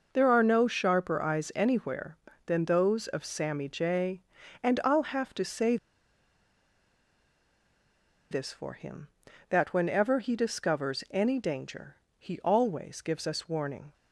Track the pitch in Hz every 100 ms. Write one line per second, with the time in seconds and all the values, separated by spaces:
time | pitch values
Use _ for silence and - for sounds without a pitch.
0 | _ 262 262 240 226 226 240 - 190 180
1 | 185 160 156 156 151 - 220 240 - 131
2 | - - - _ - 170 165 175 190 220
3 | - 156 - - 156 147 139 - 170 180
4 | 180 185 _ _ - - 247 247 262 302
5 | 277 269 262 - 190 - 226 240 _ _
6 | _ _ _ _ _ _ _ _ _ _
7 | _ _ _ _ _ _ _ _ _ _
8 | _ _ _ 143 135 - 135 131 - -
9 | 147 _ - - _ 180 151 185 175 196
10 | 208 262 208 233 226 - 180 151 139 135
11 | - 190 220 262 185 135 135 - 143 _
12 | _ _ - 175 - 214 247 156 - -
13 | - 160 160 151 - 160 143 127 143 _
14 | _